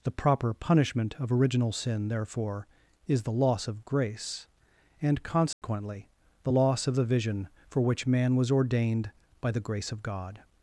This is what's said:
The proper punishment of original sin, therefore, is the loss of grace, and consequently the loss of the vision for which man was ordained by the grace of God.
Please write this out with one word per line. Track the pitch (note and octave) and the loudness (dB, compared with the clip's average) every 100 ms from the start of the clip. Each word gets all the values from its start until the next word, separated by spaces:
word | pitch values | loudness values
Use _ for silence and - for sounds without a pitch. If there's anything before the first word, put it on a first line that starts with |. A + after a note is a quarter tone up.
The | - | -6
proper | - D3 C#3 A#2+ | -2 0 2 0
punishment | A2 - E3 C3 A#2+ A2 - | -4 4 4 4 0 -4 -4
of | B2 | -2
original | B2 C3+ B2 A#2 | 2 2 2 0
sin, | - B2 G#2+ G#2 | -2 -4 -2 -2
therefore, | A2+ A2 - G#2+ G2+ - _ _ _ - | -4 -4 -4 -4 -6 -12 _ _ _ -2
is | C3+ | 0
the | A2+ | 0
loss | A2+ C3 A2+ - | 2 2 2 -4
of | G#2+ | -10
grace, | - C#3 A#2 G#2+ - - - _ _ _ _ _ | -2 -2 0 -4 -12 -12 -16 _ _ _ _ _
and | D3 D3 | 0 0
consequently | - E3 D#3+ - - G#2+ G#2 G2+ - _ _ _ | 0 0 0 -2 -6 -6 -6 -12 -14 _ _ _
the | C3 | 0
loss | C3 C3+ C3 - | 4 4 2 0
of | |
the | B2+ | 0
vision | A#2 B2 A2 G2+ F#2+ _ - | 2 2 2 -4 -6 _ -4
for | C#3 | 0
which | A#2+ A#2+ B2+ | 0 0 2
man | B2+ B2+ B2+ | 2 4 2
was | B2 | 4
ordained | C3+ B2+ A#2+ A#2 A2+ G#2+ _ _ _ | 2 2 2 2 0 -2 _ _ _
by | B2 | -4
the | A2+ | -4
grace | G#2 G#2 - | -4 -6 -6
of | G#2+ | -8
God. | G#2+ G2 F#2 G#2+ - _ | -6 -8 -8 -14 -20 _